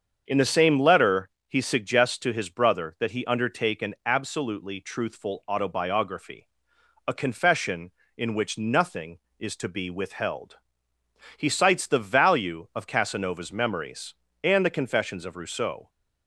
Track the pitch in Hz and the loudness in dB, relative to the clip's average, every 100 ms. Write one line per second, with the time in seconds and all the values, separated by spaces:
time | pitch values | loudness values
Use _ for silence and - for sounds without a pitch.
0 | _ _ - 139 131 165 160 143 147 180 | _ _ 0 2 4 6 6 8 8 8
1 | 110 95 95 _ _ 135 - 135 98 120 | 6 4 -2 _ _ -4 0 -2 2 4
2 | 123 - 131 113 92 101 120 92 80 _ | 4 0 -4 -4 -6 2 2 2 -4 _
3 | 110 120 120 123 120 - 113 107 104 - | -6 -4 -2 -2 -2 -2 -2 -2 -8 -6
4 | 120 131 139 160 127 101 95 98 - - | -2 -2 -2 -6 -4 -6 -8 -12 -10 -6
5 | 113 - 104 98 - 101 98 92 87 104 | -6 -4 -8 -6 -4 -2 -2 -2 0 0
6 | 98 87 - 58 _ _ _ _ _ _ | -2 -8 -14 -20 _ _ _ _ _ _
7 | - 127 135 113 175 160 - 87 87 _ | -10 -4 -6 2 2 2 -2 -6 -10 _
8 | _ - 117 107 104 - 110 143 175 - | _ -8 -4 -2 -4 -4 0 0 0 -6
9 | 80 85 _ _ 107 - 110 92 90 90 | -12 -16 _ _ -10 -8 -8 -6 -6 -6
10 | 95 - 104 69 - - _ _ _ _ | -8 -4 -4 -4 -12 -20 _ _ _ _
11 | _ _ - - 151 - 185 190 - 135 | _ _ -20 -6 -4 2 2 2 2 0
12 | 98 127 175 160 92 82 85 117 - 123 | 2 4 6 4 0 -8 -10 -12 -4 -2
13 | 104 104 95 87 85 101 120 90 69 - | -2 -2 -4 -4 -8 -4 -2 -2 -8 -12
14 | - _ _ _ 165 196 180 160 127 117 | -18 _ _ _ 0 2 2 -2 0 0
15 | 104 95 90 87 82 - 107 69 - _ | -2 -8 -10 -12 -10 -6 -6 -6 -18 _
16 | _ _ | _ _